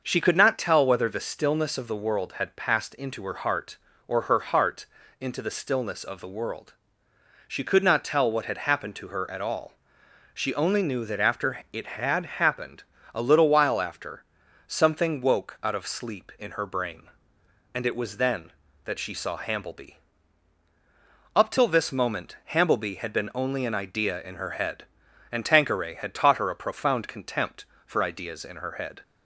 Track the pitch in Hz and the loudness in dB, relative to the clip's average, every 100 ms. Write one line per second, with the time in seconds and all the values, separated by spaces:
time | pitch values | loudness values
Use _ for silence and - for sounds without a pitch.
0 | - 180 180 165 214 - - 160 131 120 | 0 2 4 6 6 4 4 6 6 4
1 | 117 98 - - 143 156 151 - 117 107 | 4 0 -8 -2 0 2 0 -4 -4 -2
2 | 107 107 92 - 92 - - 113 - - | 0 0 -2 -4 -6 -4 0 0 -2 -10
3 | 135 120 95 90 117 90 - - _ _ | -10 -6 -8 -4 -2 -2 -4 -20 _ _
4 | - 117 - 117 - 160 95 - - - | 0 0 4 2 4 2 2 0 -20 -20
5 | - _ 131 123 110 - - 131 113 90 | -20 _ -6 -4 -6 -6 -2 -2 -2 -6
6 | - 95 95 101 113 82 - _ _ _ | -8 -10 -8 -6 -6 -6 -12 _ _ _
7 | _ _ _ _ _ - - 190 190 151 | _ _ _ _ _ -6 2 2 4 2
8 | - 147 123 110 104 101 - 143 107 - | 0 0 2 0 -4 -4 0 0 -2 -10
9 | 92 98 92 95 104 107 - _ _ _ | -8 -6 -6 -4 -4 -4 -8 _ _ _
10 | _ _ _ - 139 139 165 208 175 127 | _ _ _ -6 -4 0 2 2 2 -2
11 | 107 101 107 120 135 127 - 110 - - | -2 2 2 2 -4 -4 -10 -10 -8 -4
12 | 127 165 165 - 165 - 71 69 - _ | -2 -2 -4 0 0 0 -12 -14 -20 _
13 | - - 120 156 156 147 143 110 87 - | -10 -4 6 6 8 6 6 2 -2 -6
14 | 82 78 _ _ _ _ _ - 160 151 | -14 -14 _ _ _ _ _ 2 2 4
15 | 165 147 127 110 - - 110 104 - - | -2 2 2 2 -2 -6 -4 -4 -6 -8
16 | 117 98 - - 101 - 101 92 90 82 | -8 -10 -14 -14 -10 -6 -4 -4 -4 -8
17 | - _ _ _ _ _ _ 123 123 113 | -20 _ _ _ _ _ _ -4 -2 -2
18 | 113 101 127 101 80 _ _ _ - 104 | -6 0 0 0 -8 _ _ _ -8 -6
19 | - 101 95 82 - 107 92 82 69 - | -6 -6 -6 -6 -4 -4 -6 -12 -18 -20
20 | _ _ _ _ _ _ _ _ _ _ | _ _ _ _ _ _ _ _ _ _
21 | _ _ _ 180 214 - 226 160 - 131 | _ _ _ 2 4 4 4 4 2 0
22 | 123 101 80 - - 160 170 123 104 92 | 0 -2 -8 -20 -2 2 4 2 0 -6
23 | 113 110 104 127 131 135 123 107 98 107 | -4 -2 -2 -4 -4 -2 -2 -4 -4 -2
24 | 104 90 87 92 92 - 90 80 - _ | -2 -2 -8 -8 -8 -4 -4 -4 -18 _
25 | _ _ - 120 110 156 139 101 82 80 | _ _ -8 -6 4 4 4 -2 -2 -6
26 | 101 - 143 127 98 87 - - 143 127 | -10 4 4 6 0 -2 -6 -2 0 0
27 | - 104 - - 117 - - _ _ 113 | -4 -12 -8 -4 -4 -6 -20 _ _ 0
28 | 92 82 85 80 - 87 87 - 82 - | 0 -2 -10 -10 -12 -10 -8 -6 -8 -10
29 | - _ | -20 _